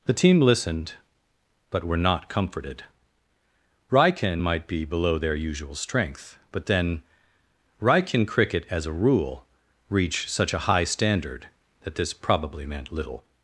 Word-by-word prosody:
The 130 - +3
team 180 +1 +7
listened, 110 - +2 0.8
but 95 -3 -3
were 85 -1 -2
not 90 0 +1
comforted. - - -5 1.1
Wrykyn 130 - +4
might 85 -2 -1
be 80 -3 -4
below 85 +1 0
their 80 -1 -1
usual 75 -2 -7
strength, 75 - -4
but - - -7
then 85 -2 0 0.8
Wrykyn 130 - +4
cricket, - - +1
as 80 -1 -3
a 80 - -6
rule, 105 - +1 0.4
reach 95 -5 0
such - - 0
a - - -1
high 90 -2 +3
standard 85 - -1 0.3
that - - -10
this - - -2
probably 75 - -2
meant 70 -1 -10
little. 80 -1 -8
85 Hz, 140 wpm, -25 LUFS, 80-105 Hz, 1.1 s, team